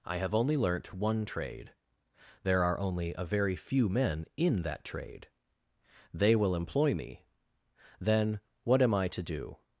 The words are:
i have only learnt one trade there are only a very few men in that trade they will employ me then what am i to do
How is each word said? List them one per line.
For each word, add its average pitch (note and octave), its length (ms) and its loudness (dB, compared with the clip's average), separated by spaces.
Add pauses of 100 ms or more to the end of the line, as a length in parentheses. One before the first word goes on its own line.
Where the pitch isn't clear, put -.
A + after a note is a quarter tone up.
i E2+ 120 -4
have F#2 160 -2
only C3 240 2
learnt F2+ 360 0
one G#2+ 320 0
trade B1+ 460 -8 (720)
there F#2 200 2
are F2 160 0
only F2 360 -2
a F#2 100 -4
very G2 300 0
few B2 320 0
men F2+ 380 0 (100)
in C#3 280 0
that D2+ 200 -6
trade - 440 -10 (880)
they G2+ 220 4
will G2+ 200 2
employ C3+ 380 2
me B1+ 320 -6 (760)
then G#2+ 400 0 (240)
what B2+ 180 4
am A#2+ 120 4
i F#2+ 160 2
to F#2 140 -6
do D2 340 -6 (240)